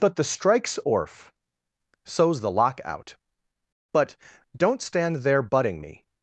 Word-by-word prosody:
"But 200 -2 +3
the 155 - +1
strike's 205 - +1
orf." 460 +3 -3 0.7
"So's 165 -5 +1
the 110 - -2
lock - - +1
out." - - -11 0.8
"But" - - +2 0.4
"Don't 235 +9 +2
stand 170 -2 -1
there 140 0 +2
'butting' 100 -9 0
me. 75 +1 -18
165 Hz, 135 wpm, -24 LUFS, 135-205 Hz, 0.8 s, But